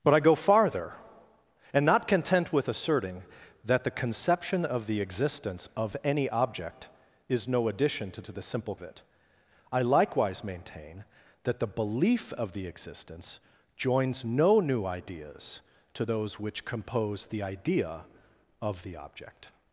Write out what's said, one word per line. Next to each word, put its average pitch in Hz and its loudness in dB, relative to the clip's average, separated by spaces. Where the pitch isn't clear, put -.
But 147 8
I 156 6
go 156 8
farther; 156 4
and 143 6
not 202 6
content 180 4
with 143 4
asserting, 104 -2
that 123 4
the 123 0
conception 170 0
of 120 -4
the 107 0
existence 95 -4
of 110 -4
any 143 2
object 113 -2
is 123 0
no 123 2
addition 107 -2
to 107 -12
to - -14
the 95 -10
simple 107 -6
it, 85 -16
I 127 0
likewise 127 2
maintain, 87 -12
that - -2
the 120 0
belief 117 0
of 107 -4
the 95 -6
existence - -14
joins 131 0
no 151 4
new 131 0
ideas 87 -10
to 117 -4
those 107 -4
which 104 -6
compose 107 -4
the 107 -6
idea 95 -4
of 104 -6
the 90 -12
object. - -18